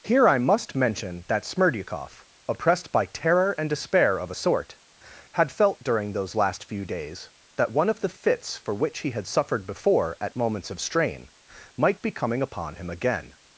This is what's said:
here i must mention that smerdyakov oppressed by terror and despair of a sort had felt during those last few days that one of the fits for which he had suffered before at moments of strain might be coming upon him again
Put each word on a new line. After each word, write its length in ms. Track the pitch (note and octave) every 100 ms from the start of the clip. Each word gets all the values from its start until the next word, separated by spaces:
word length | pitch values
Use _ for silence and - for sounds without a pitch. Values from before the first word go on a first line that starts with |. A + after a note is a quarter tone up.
here 240 | - B3+ A3
i 120 | C3+
must 340 | B2+ A3+ -
mention 500 | C3+ B2+ G#2+ G2 F2 -
that 160 | A2
smerdyakov 800 | - - F#3 A#2 F#2 D#2 C2+ - - _ -
oppressed 440 | A2+ D#3+ F3 -
by 140 | A#2
terror 480 | G2+ - E3 F3+ F#3+ G3
and 100 | D#3
despair 480 | D3 - F#3 B2 F#2
of 140 | F2
a 40 |
sort 440 | F2+ F3+ A#2 D#2 - _ _ - - -
had 180 | - D#3
felt 320 | - G3+ -
during 300 | - A2+ G#2
those 200 | G2+ F#2+
last 300 | G#2+ G2 -
few 220 | - G2+ F#2+
days 440 | F2+ D2+ F2+ - _ _ -
that 140 | A2+
one 180 | A#2+ F#3
of 100 | A3
the 100 | F#3
fits 480 | - G#3 - - -
for 160 | -
which 280 | G#2 D3 -
he 100 | D3
had 160 | A2+ G2
suffered 400 | - C#3+ A#2+ F#2+
before 500 | G2 G3+ D#3+ E2 -
at 160 | G2+ B2+
moments 340 | A#2 G#2 -
of 80 | F2
strain 520 | - E3 C#3+ C2+ B1 _ _ - - -
might 240 | D#3+ G3
be 120 | -
coming 280 | - A#2+ A#2+
upon 340 | C3+ - D#2+ F2
him 120 | F2
again 460 | F2 B2 G2+ C2 - _